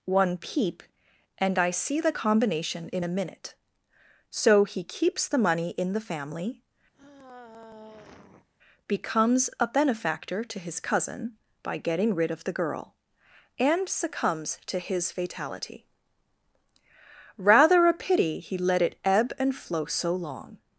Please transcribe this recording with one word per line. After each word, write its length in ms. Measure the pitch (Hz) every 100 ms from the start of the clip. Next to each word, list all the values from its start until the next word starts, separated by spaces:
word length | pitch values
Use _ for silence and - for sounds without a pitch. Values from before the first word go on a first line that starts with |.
One 320 | - 190 185 175
peep, 460 | - 302 190 - - _ _ _ _ _
and 200 | 196 185
I 140 | 180
see 280 | 180 - 294
the 120 | 320
combination 800 | 311 214 214 233 160 165 170 170
in 140 | 185
a 60 | 175
minute. 480 | 185 170 - - - _ _ _ _ _ _ _
So 360 | - 233 208
he 180 | 202 190
keeps 440 | 175 - 339 - -
the 100 | 269
money 340 | 190 165 170
in 220 | - 180
the 80 | 208
family, 600 | 220 160 143 160 190 277 _ _ _ _ 277 277 262 247 240 226 226 220 220 214 214 - - - _ _ _ _ -
becomes 640 | 175 - 226 226 254 - -
a 80 | 233
benefactor 760 | 277 302 220 165 156 - 185
to 140 | 240 196
his 220 | 170 -
cousin 540 | - 196 - - 240 - _ _
by 160 | - 165
getting 360 | - 165 226
rid 160 | 170 160
of 140 | 160
the 80 | -
girl, 420 | 170 160 - - _ _ _ _ - _ -
and 300 | 262 349 370
succumbs 720 | - 330 - 214 160 156 - -
to 120 | 180
his 340 | - 185 175
fatality. 760 | - 180 - 156 92 - - _ _ _ _ _ _ _ _ _ _ _ _ - - - -
Rather 500 | 190 226 311 359 339
a 80 |
pity 460 | 339 - 370 165 156
he 160 | - 185
let 260 | 180 180
it 160 | 175 -
ebb 280 | 190 196 247 -
and 160 | 269 262
flow 280 | - 165
so 300 | 151 - 170
long. 440 | 185 165 123 - - _